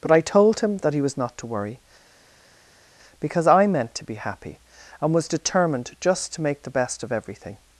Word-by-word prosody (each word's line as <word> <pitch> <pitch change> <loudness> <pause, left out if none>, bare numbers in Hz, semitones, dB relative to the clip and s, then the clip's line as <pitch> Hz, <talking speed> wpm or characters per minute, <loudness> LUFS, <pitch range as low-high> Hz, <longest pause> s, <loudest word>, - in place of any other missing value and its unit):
But 155 - -2
I 160 - +9
told 205 +7 +4
him 210 -3 0
that 150 -4 0
he 145 - 0
was 140 -1 -2
not 125 -2 -5
to 120 - -11
worry, 110 +1 -7 1.4
because 170 +3 0
I 195 +3 +8
meant 150 - -1
to - - -7
be 110 - -10
happy, 105 - -11 0.4
and 150 +2 +1
was 165 -1 +1
determined 165 -5 -1
just 185 0 0
to 165 - -7
make 145 -1 -3
the - - -12
best 125 -1 -2
of - - -10
everything. - - -8
150 Hz, 200 wpm, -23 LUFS, 125-180 Hz, 1.4 s, I